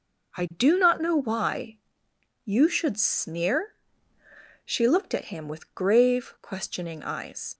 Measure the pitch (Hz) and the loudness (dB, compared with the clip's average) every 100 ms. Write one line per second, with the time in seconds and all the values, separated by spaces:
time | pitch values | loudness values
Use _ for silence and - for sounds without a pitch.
0 | _ _ _ - 180 - 254 359 359 - | _ _ _ -6 -6 2 4 6 4 2
1 | 330 320 254 226 175 107 214 - _ _ | 0 0 0 -2 -2 -4 -8 -14 _ _
2 | _ _ _ _ - 208 320 - 311 196 | _ _ _ _ -2 4 4 4 -2 -2
3 | - - - 165 170 269 415 _ _ _ | -4 -4 -6 -2 0 0 -4 _ _ _
4 | _ _ _ - - _ - - 233 339 | _ _ _ -20 -20 _ -10 0 4 2
5 | - - - 165 151 160 - - 185 226 | 0 -6 -6 -10 -8 -10 -12 -2 4 6
6 | 247 247 - - - 190 - - 170 160 | 6 2 -4 -20 -12 -10 -8 -8 -8 -8
7 | - 147 - - - | -8 -8 -8 -12 -12